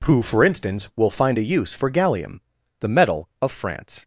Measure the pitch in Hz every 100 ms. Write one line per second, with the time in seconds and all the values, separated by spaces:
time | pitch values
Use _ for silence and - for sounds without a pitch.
0 | - 131 113 110 170 175 101 101 - -
1 | 110 - 135 113 110 175 95 - 135 143
2 | 185 101 50 - _ _ _ _ 107 131
3 | 143 78 82 _ 135 - 98 76 - -